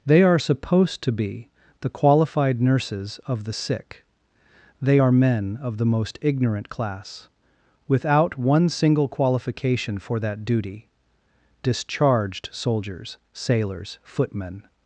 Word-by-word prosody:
They 155 Hz, +6 st, +8 dB
are 175 Hz, -3 st, +6 dB
supposed 165 Hz, +6 st, +1 dB
to 130 Hz, -, 0 dB
be 115 Hz, +1 st, -6 dB, 0.3 s
the -, -, -3 dB
qualified 145 Hz, -3 st, +3 dB
nurses 110 Hz, -6 st, -1 dB
of 125 Hz, -6 st, -4 dB
the 110 Hz, +1 st, -7 dB
sick; -, -, -6 dB, 0.8 s
they 140 Hz, +1 st, +4 dB
are 130 Hz, -2 st, +5 dB
men 120 Hz, -5 st, +2 dB
of 120 Hz, -4 st, -6 dB
the 115 Hz, -, 0 dB
most 110 Hz, -2 st, -1 dB
ignorant 125 Hz, -8 st, -1 dB
class, 105 Hz, -4 st, -9 dB, 0.6 s
without 145 Hz, +4 st, +3 dB
one 150 Hz, +7 st, +4 dB
single 150 Hz, -2 st, +2 dB
qualification 125 Hz, -4 st, -1 dB
for 115 Hz, +5 st, -4 dB
that 105 Hz, -1 st, -5 dB
duty 110 Hz, -2 st, -3 dB, 0.8 s
discharged 120 Hz, -6 st, 0 dB
soldiers, 105 Hz, -7 st, -5 dB
sailors, 105 Hz, -7 st, -3 dB
footmen. 95 Hz, 0 st, -5 dB
125 Hz, 120 wpm, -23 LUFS, 105-140 Hz, 0.8 s, They